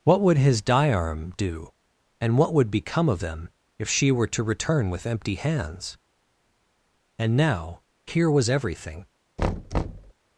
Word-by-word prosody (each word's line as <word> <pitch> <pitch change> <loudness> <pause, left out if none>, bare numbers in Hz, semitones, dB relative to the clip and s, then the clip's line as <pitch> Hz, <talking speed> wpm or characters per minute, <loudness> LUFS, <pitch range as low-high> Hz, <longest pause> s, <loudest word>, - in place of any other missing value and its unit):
What 175 +5 +6
would 175 -5 +5
his 135 -6 +4
diarm 90 - +1
do, 85 -6 -6 0.5
and 115 0 +1
what 160 +3 +3
would 130 -8 +4
become 160 +10 0
of 115 - 0
them 80 +1 -8 0.3
if - - -6
she 140 -1 +4
were 115 -4 +1
to 120 - -2
return 115 - 0
with 90 +5 -7
empty 110 -3 -3
hands? 95 - -5 1.2
And 115 +1 +1
now, 105 - 0 0.2
here 165 -1 +1
was 140 -5 +3
everything! 95 - -4
115 Hz, 140 wpm, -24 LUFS, 90-145 Hz, 1.2 s, What